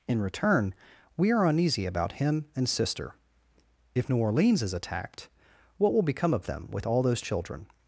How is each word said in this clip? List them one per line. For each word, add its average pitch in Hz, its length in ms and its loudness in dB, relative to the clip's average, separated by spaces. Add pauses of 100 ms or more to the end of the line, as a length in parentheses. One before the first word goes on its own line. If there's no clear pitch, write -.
In 117 140 0
return 104 520 0 (440)
we 190 140 2
are 226 140 4
uneasy 156 400 2
about 87 280 -2
him 151 320 0 (100)
and 131 120 0
Sister. - 480 -4 (800)
If - 160 -2
New 127 80 2
Orleans 120 460 4
is 92 100 -4
attacked, - 560 -8 (480)
what 202 160 2
will 226 80 4
become 165 320 0
of 104 140 -2
them - 260 -6
with 101 140 -6
all 117 160 2
those 123 200 2
children? 90 460 -6 (200)